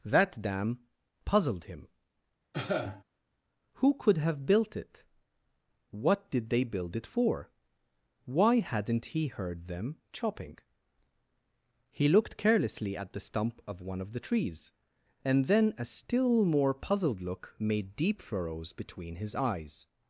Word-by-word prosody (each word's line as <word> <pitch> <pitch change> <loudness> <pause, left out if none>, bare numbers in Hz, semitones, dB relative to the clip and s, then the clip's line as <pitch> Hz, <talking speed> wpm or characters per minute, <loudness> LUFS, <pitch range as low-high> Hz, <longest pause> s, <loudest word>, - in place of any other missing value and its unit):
That 190 - +4
dam 105 +4 -2 0.5
puzzled 140 - +2
him. - - -14 1.9
Who 275 +2 +4
could 205 - +4
have 150 -3 -1
built 215 +3 +4
it? - - -11 0.8
What 200 - +1
did 120 -4 -2
they 120 +1 +3
build 95 -7 -5
it 115 - -4
for? 240 -1 0 0.8
Why 210 - +5
hadn't 115 - -1
he 160 -2 -1
heard 90 -7 -7
them 100 - -6
chopping? - - -5 1.3
He 145 - +2
looked 205 +8 +5
carelessly 205 - +2
at 100 -2 -8
the 100 - -5
stump 110 +4 -3
of 100 -3 -9
one 95 0 -6
of 95 +3 -10
the 120 - -5
trees, 120 - -2 0.5
and 135 0 +4
then 215 +3 +5
a 120 - -4
still 240 - +3
more 140 -5 +4
puzzled 150 - -1
look 90 0 -8
made 105 -2 -2
deep 190 +5 0
furrows 80 -5 -5
between 85 -1 -10
his 105 +3 -5
eyes. 85 - -3
120 Hz, 135 wpm, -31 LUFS, -, 1.9 s, Why